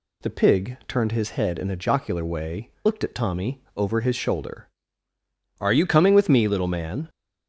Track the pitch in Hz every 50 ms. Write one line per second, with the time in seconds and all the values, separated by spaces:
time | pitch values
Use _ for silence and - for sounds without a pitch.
0 | _ _ _ _ - 117 - - - 175 107 95 95 120 123 - - - - 127
1 | 113 107 117 117 107 - - - 113 90 87 - - 98 95 87 - - 123 139
2 | - - 92 87 82 82 85 78 80 80 82 98 113 _ _ _ _ 214 214 -
3 | - - - - 120 98 87 90 92 117 139 _ _ _ _ 101 104 98 110 113
4 | 110 127 120 - - 127 95 80 - - - - - _ _ _ _ _ _ _
5 | _ _ _ _ _ _ _ _ _ _ _ _ 101 101 113 139 185 175 - 151
6 | 175 196 202 202 196 - 139 120 110 107 101 92 92 90 90 85 82 80 90 127
7 | 160 - _ _ _ _ _ _ _